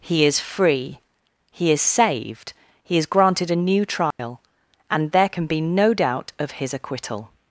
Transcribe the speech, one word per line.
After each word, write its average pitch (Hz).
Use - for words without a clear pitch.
He 160
is 147
free, 139
he 170
is 147
saved, 131
he 175
is 156
granted 185
a 170
new 185
trial, 123
and 156
there 190
can 170
be 156
no 190
doubt 147
of -
his 131
acquittal. 120